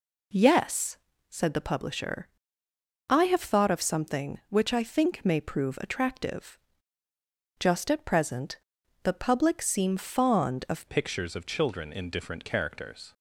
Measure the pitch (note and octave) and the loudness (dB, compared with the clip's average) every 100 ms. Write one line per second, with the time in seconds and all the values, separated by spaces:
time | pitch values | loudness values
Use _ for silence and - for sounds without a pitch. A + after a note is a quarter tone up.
0 | _ _ _ F#3+ A#3+ E4+ - - - - | _ _ _ 6 6 6 2 -6 -6 -10
1 | _ _ _ - E3+ D3 - C#3+ D#3 - | _ _ _ -2 -2 -2 -2 -4 -4 -6
2 | - - - _ _ _ _ _ _ _ | -6 -8 -10 _ _ _ _ _ _ _
3 | - C#4 F4+ F4+ - G#3 G3+ F3 - D#3+ | 0 2 4 2 2 2 4 0 -2 -2
4 | D#3 C#3+ C#3+ - _ G3+ G#3+ A#3+ A3+ - | -2 -6 -6 -12 _ 0 2 -2 0 2
5 | D#4+ - G3 D#3+ - - C3+ C3 - - | 2 2 0 0 0 -4 -4 -4 -10 -4
6 | B3+ - - - - - _ _ _ _ | -4 -2 -8 -8 -14 -20 _ _ _ _
7 | _ _ _ _ _ _ - - - D4+ | _ _ _ _ _ _ 2 2 0 -2
8 | - F3 D3+ B2 C#3 - _ _ _ _ | 2 0 2 -6 -8 -12 _ _ _ _
9 | F#3+ F3+ - B3 D#4 E4+ - - F#3 F#3+ | -4 -2 0 2 2 0 -4 0 0 -2
10 | - - B3+ G#3 C3+ B2+ - - - - | -2 0 4 4 2 -4 -6 -8 -2 -2
11 | - - F2 F#2 - - D3+ F2+ D2+ F#2 | -2 -6 -6 -8 -8 -2 -2 -2 -8 -8
12 | F2+ E2+ - E2+ - G#2 D#2 - A1+ - | -6 -6 -6 -10 -4 -2 -2 -6 -14 -14
13 | - _ | -20 _